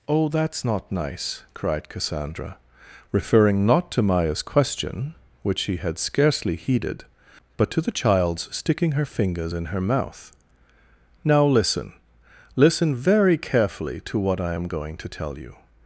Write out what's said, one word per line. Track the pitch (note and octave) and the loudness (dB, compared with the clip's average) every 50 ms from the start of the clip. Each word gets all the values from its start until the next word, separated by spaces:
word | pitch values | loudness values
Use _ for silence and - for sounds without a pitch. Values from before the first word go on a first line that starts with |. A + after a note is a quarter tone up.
| _ | _
"Oh, | - D3 D#3+ D#3+ D3+ | 0 0 0 0 0
that's | D3+ D#3 D#3 D#3+ - - - | 0 -2 -2 -2 -4 -4 -2
not | B2 A2 F#2+ - _ | -2 -2 -2 -4 _
nice," | F#2+ F#2 D#2 C#2 - - - - - - - _ _ | -4 -4 -4 -4 -6 -8 -8 -10 -10 -10 -16 _ _
cried | - - F2+ D#2 D2+ - _ | -4 -2 -2 -2 -2 -4 _
Cassandra, | - F#2 - - E2+ D2+ D2 D2 E2+ - C#2+ D#2 F2+ - _ _ _ _ - - - - - _ | -8 -8 -6 -4 -4 -4 -4 -6 -6 -8 -10 -10 -12 -16 _ _ _ _ -20 -20 -20 -20 -10 _
referring | - G2+ - - - A2+ G#2+ G#2 G2 G2 G2 | -2 -2 0 4 6 6 6 6 6 4 4
not | G#2+ B2+ F3 - - | 4 4 4 2 0
to | - B2+ | -2 0
Maya's | G#2+ G2 F#2 F2+ E2+ D#2 D2+ - | 2 2 2 2 2 0 -2 -4
question, | - - - C#3+ C3+ - - - - - - F#2 B2+ D3+ E3 _ _ _ _ _ | -8 0 0 2 2 2 -4 -8 -8 -8 -6 -6 -8 -8 -10 _ _ _ _ _
which | - G2+ F#2+ - | -4 -2 -2 -2
she | - - F#2 | -2 -4 -4
had | E2 F2+ F2 D#2+ | -4 -4 -6 -4
scarcely | - - - - - C#3+ D3+ C#3 - - G2 E2 | -4 -8 -4 0 2 2 2 2 0 -2 -4 -4
heeded, | - - - B2+ A#2 G2+ - - - - _ _ _ _ _ - - _ _ _ | -2 -2 -2 0 0 0 -4 -8 -8 -14 _ _ _ _ _ -20 -20 _ _ _
but | - G#2+ - | 0 0 2
to | - D#3+ | 2 -2
the | E3 A#3+ | -2 -2
child's | - - - A#2 G2 F#2 F2+ F2 E2+ E2 - - - | -6 0 2 4 4 4 4 2 0 -4 -8 -10 -12
sticking | - - - D3+ - E3+ D#3+ | -6 -2 -2 0 0 0 0
her | C#3 D3 D3 | 0 -2 -4
fingers | - - - G#2+ F#2 F2 E2+ E2 E2 | -4 -2 -2 -2 0 -2 -4 -4 -4
in | F2 E2+ E2+ | -4 -6 -6
her | D2 G#2 F#2+ | -4 -4 -2
mouth. | F#2 G2+ C3 C3+ F2+ - - - - - - _ _ _ _ _ _ _ _ _ _ _ _ _ _ _ _ _ - | 0 0 0 0 -2 -4 -10 -18 -20 -20 -20 _ _ _ _ _ _ _ _ _ _ _ _ _ _ _ _ _ 0
"Now, | D3+ D3 D3 D3 | 2 4 4 4
listen. | C#3+ C3+ A#2 G2 - - - A1 G1+ - _ _ _ _ _ _ _ - - - _ - | 6 4 4 2 2 -4 -6 -8 -10 -18 _ _ _ _ _ _ _ -20 -20 -20 _ 4
Listen | C3 C3+ E3 - - E3+ D#3 C3+ | 4 4 4 6 2 0 -2 -2
very | A#2+ C3+ F3+ G3+ G#3+ G3+ F#3 E3+ D3+ | 0 2 2 4 4 4 4 2 0
carefully | - - - A#2+ G#2+ F#2 - - D#2+ C#2 C2 - | -2 0 2 2 2 2 -2 -6 -8 -6 -6 -8
to | - - - A2 | -8 -4 -2 0
what | F#2+ F#2+ F#2 F2+ | 0 0 0 0
I | F2+ F2 E2+ | -2 -4 -2
am | E2+ F2 | -4 -4
going | F2 F2+ D#2 D2+ D#2 D#2+ | -4 -4 -6 -6 -8 -10
to | - - F2+ | -10 -12 -12
tell | - - E2 D2 C#2 | -8 -8 -8 -8 -8
you. | D2 C#2 A#1 - - _ _ _ _ _ | -10 -14 -16 -18 -20 _ _ _ _ _